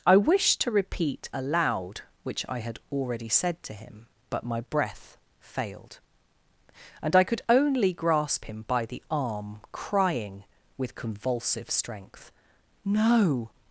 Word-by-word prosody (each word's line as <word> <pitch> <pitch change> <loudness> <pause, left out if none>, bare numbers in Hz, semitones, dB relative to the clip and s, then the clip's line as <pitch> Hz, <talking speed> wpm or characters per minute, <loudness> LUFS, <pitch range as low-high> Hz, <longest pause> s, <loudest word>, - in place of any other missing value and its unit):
I 185 - +10
wished 340 - +5
to 245 - +2
repeat 185 -8 -1
aloud 135 - -1 0.2
which - - -4
I 125 - -4
had 115 0 -7
already 120 -4 -3
said 175 +9 +3
to - - -9
him, 110 +1 -16 0.2
but - - -3
my 115 -1 -3
breath 150 +5 -3 0.2
failed, - - -8 1.0
and 155 +4 +3
I 185 - +10
could 230 +5 -2
only 250 -7 +5
grasp 155 -4 +1
him 110 0 -10
by 125 -2 +1
the 125 +2 -9
arm, 105 -8 -4
crying 120 - -1 0.3
with 130 -2 -5
convulsive 115 +2 -3
strength,« 105 -5 -3 0.5
No 200 - +3
130 Hz, 130 wpm, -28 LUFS, 115-185 Hz, 1.0 s, I